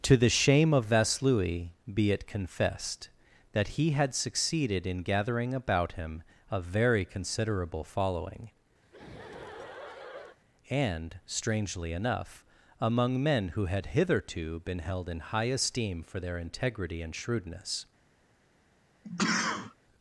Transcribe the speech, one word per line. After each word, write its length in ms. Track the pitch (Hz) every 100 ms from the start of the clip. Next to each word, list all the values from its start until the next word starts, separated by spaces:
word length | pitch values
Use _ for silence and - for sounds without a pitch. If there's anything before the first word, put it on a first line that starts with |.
To 140 | - 127
the 120 | 117
shame 440 | - - 139 160
of 160 | 143 110
Vaslui 800 | 113 110 - 135 117 87 85 85 - -
be 200 | 104 104
it 140 | 98
confessed 840 | - 104 92 - 95 95 - - - _ _ - _
that 180 | 107 101
he 220 | - 160
had 240 | 143 143
succeeded 720 | - 123 - - 165 131 95 92
in 160 | 90
gathering 500 | 87 101 104 117 120
about 380 | 131 - 92 85
him 320 | - 80 80 - - _
a 100 | 98
very 460 | 87 101 120 113
considerable 800 | 87 104 90 - 110 101 85 80
following, 680 | 78 - 95 87 87 - 110 _ _ _ _ - - - - - - 453 - - - - - - - - _ _ -
and, 500 | 131 123 80 82 - -
strangely 640 | - 117 107 101 90 82
enough, 540 | 85 120 95 - - _ _ _ _
among 420 | 117 117 123 127
men 280 | 143 135 92
who 160 | 107 95
had 220 | 98 -
hitherto 720 | 143 180 123 - - 80 82
been 200 | 92 90
held 300 | 80 92 87
in 100 | 82
high 300 | - 110 117
esteem 540 | 135 - - 107 85
for 180 | 78 98
their 160 | 90 87
integrity 640 | 85 - 127 107 87 82
and 120 | 82
shrewdness. 720 | 82 - 117 92 85 - - - _ _ _ _ _ _ _ _ _ _ _ - 175 202 - - - - _ _ _